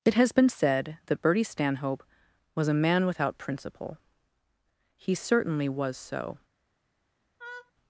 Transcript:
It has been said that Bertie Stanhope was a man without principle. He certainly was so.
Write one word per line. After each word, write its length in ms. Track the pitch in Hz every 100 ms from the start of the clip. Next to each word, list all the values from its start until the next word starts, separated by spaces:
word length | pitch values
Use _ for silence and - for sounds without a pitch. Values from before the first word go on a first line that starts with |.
It 120 | -
has 160 | 220 247
been 180 | - 262
said 480 | - 147 135 139 156
that 160 | - 143
Bertie 220 | 156 190
Stanhope 600 | 220 - 143 135 139 135 - _ _ _ _
was 120 | - 151
a 60 |
man 320 | 151 160 180
without 320 | 185 - 143 -
principle. 600 | - 139 - - - 156 _ _ _ _ _ _ _ _ _
He 180 | _ -
certainly 560 | 180 - 233 - 151 143
was 260 | 135 135
so. 440 | 127 - 135 - - _ _ _ _ _ _ _ _ _ _ 480 494 494 _